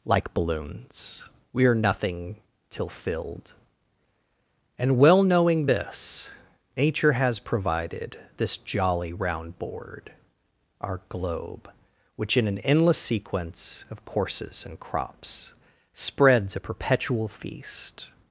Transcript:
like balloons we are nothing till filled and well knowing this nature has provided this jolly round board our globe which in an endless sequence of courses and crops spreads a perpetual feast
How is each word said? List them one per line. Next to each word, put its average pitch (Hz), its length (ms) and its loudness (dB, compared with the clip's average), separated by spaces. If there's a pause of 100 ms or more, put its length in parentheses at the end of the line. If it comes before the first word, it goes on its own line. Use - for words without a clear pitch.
like 101 300 2
balloons 82 880 -4 (300)
we 127 140 4
are 120 80 6
nothing 95 640 0 (340)
till 87 180 -4
filled - 640 -8 (1300)
and 131 180 2
well 160 240 8
knowing 170 460 4
this - 640 -2 (480)
nature 147 360 2
has 123 260 0
provided 85 760 -2 (220)
this 110 180 0
jolly 87 560 0
round 85 480 -4
board - 520 -10 (680)
our 92 300 -6
globe 87 600 -6 (460)
which - 220 0
in 110 100 4
an 101 120 -2
endless 160 380 4
sequence - 920 -2
of - 160 -14
courses - 600 -4
and - 120 -14
crops - 760 -4 (400)
spreads 123 600 4
a 98 60 -4
perpetual 113 680 -2
feast - 840 -10 (200)